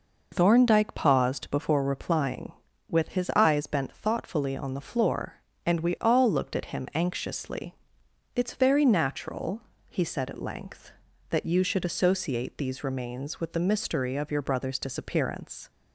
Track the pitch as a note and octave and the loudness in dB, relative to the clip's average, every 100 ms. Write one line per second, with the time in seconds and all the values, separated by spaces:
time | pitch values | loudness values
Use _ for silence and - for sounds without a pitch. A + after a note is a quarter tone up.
0 | _ _ _ - F3+ A#3+ A#3+ G#3+ G#3 - | _ _ _ 2 6 6 6 4 2 0
1 | D3+ C3+ B2+ C3+ - C#3+ - D3 C3+ C3+ | 4 4 2 -2 -2 -2 2 0 2 -4
2 | - E3 C3+ - - - _ _ _ E3 | 0 0 0 -4 -12 -14 _ _ _ 0
3 | - F#3 F3+ - E3 D3 - D3 C3+ - | 0 -2 0 2 4 2 0 -2 -2 -4
4 | G#3+ A#3 - D#3 C#3 C3+ C3+ C3+ - A#3+ | -2 -2 -2 -4 -2 -4 -6 -6 -4 0
5 | G3 - - - _ _ - E3+ E3+ - | 0 0 -6 -12 _ _ -2 0 0 0
6 | A3 B3 B3+ C#3+ C3 - - C3+ C3 D#3 | 2 4 4 2 0 -6 -4 -6 -4 -2
7 | F3 - - - - - E3+ - _ _ | -2 -2 -6 -8 -8 -8 -8 -14 _ _
8 | _ _ _ - B3 - C4 C#4+ C#4+ F#3+ | _ _ _ -4 -4 2 2 4 4 4
9 | C#3 - - - - A3 _ _ _ - | 2 -4 -10 -6 -4 -6 _ _ _ -4
10 | E3+ - C3 - A2 - - - - - | -2 -2 -4 -6 -8 -8 -10 -16 -20 -20
11 | _ _ _ D#3+ D#3 F3 F#3 F#3+ F3 - | _ _ _ -2 2 0 2 -2 -4 2
12 | F#3 F#3+ - A#2+ B2 - C3 C3 C3+ C3 | 2 2 -2 -4 -4 -4 -4 -2 -4 -4
13 | B2 B2 C#3+ - E3 E3+ F3+ G#3+ - C#3+ | -6 -6 -8 -6 -4 0 2 0 0 -2
14 | B2+ C#3 D3 D3 C#3 C3 C3 C3+ C3+ - | 0 -2 -2 -2 0 -2 -2 -4 -6 -6
15 | - E3 C3 - - - - _ _ | -2 -2 0 -4 -10 -16 -16 _ _